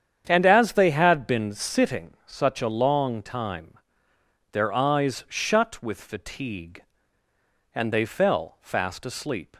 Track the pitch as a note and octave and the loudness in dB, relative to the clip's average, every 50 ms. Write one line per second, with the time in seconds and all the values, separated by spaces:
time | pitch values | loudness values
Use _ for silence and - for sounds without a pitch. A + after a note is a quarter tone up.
0 | _ _ _ _ _ - F3 F3+ F3+ F#3 G3 A3+ A#3+ - - G#3 F#3+ F3 C#3+ D3 | _ _ _ _ _ 2 2 6 6 8 6 6 6 4 4 4 4 4 4 4
1 | F3 F3 E3+ D3+ A#2 - B2+ A2+ G#2+ G#2 G#2 - - - - B3+ B3+ - C3 F#2 | 6 6 4 4 0 -2 -2 0 0 -4 -6 -8 -10 -4 0 0 0 0 0 -8
2 | E2+ D#2+ _ _ _ - - - D3 C3 - - C3 A2+ A2 A2+ B2 C#3 D3 C#3+ | -8 -12 _ _ _ -20 -6 -2 -2 -2 0 -2 -4 -4 0 0 2 2 2 0
3 | C#3 B2+ A#2+ A2 G2+ - - B2 A2+ G#2 F#2 E2 E2 - _ _ _ _ _ _ | 0 -2 -4 -8 -10 -10 -8 -6 -6 -6 -6 -8 -10 -16 _ _ _ _ _ _
4 | _ _ _ _ _ _ _ _ _ _ _ G#2 G#2+ G#2 F#2+ B2 C3+ C#3+ D3 C#3+ | _ _ _ _ _ _ _ _ _ _ _ -2 -2 0 0 0 0 2 2 2
5 | C#3+ C#3 A#2+ - - _ - - - - G#3+ A3 A3+ A3 - - - A2+ G2+ - | 0 -2 -4 -6 -14 _ -8 -8 -4 0 2 2 2 0 -6 -10 -8 -8 -8 -8
6 | - - A2+ G2+ _ - - - C#3 B2 G#2 F2+ E2 E2+ F2+ - _ _ _ _ | -10 -12 -12 -12 _ -14 -12 -10 -10 -8 -8 -10 -12 -14 -18 -20 _ _ _ _
7 | _ _ _ _ _ _ _ _ _ _ _ _ _ _ _ B2 A#2 A2+ A2 A2 | _ _ _ _ _ _ _ _ _ _ _ _ _ _ _ -4 -2 0 0 0
8 | A2+ A2 - - F#3+ G3 C#3+ E2+ D#2+ D#2+ _ _ _ - - G#2 F#2 F#2 F#2 - | -2 -2 0 0 0 2 2 -2 -4 -8 _ _ _ -6 -4 -4 -4 -4 -6 -10
9 | - C3 - - - D3+ C3 F#2 D2 _ - | -12 -12 -12 -10 -8 -8 -8 -8 -8 _ -20